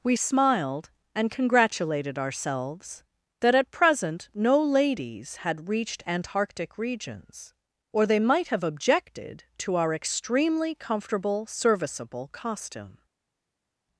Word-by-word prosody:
We 250 -1 +3
smiled 235 - +2 0.2
and 220 +1 0
congratulated 185 - +2
ourselves 135 +3 -6 0.4
that 240 +1 +6
at 265 0 +4
present 235 - +2
no 245 +8 +4
ladies 265 - 0
had 165 0 -5
reached 220 +1 -3
Antarctic 175 0 -4
regions, 240 - -8 0.4
or 215 0 +3
they 215 -1 +3
might 275 +10 +3
have 220 -8 -2
objected 175 - -1
to 190 -3 -2
our 165 -2 +1
extremely 320 - 0
comfortable 210 -4 -3
serviceable 140 - -1
costume. 115 - -9
215 Hz, 105 wpm, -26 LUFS, 160-250 Hz, 0.4 s, that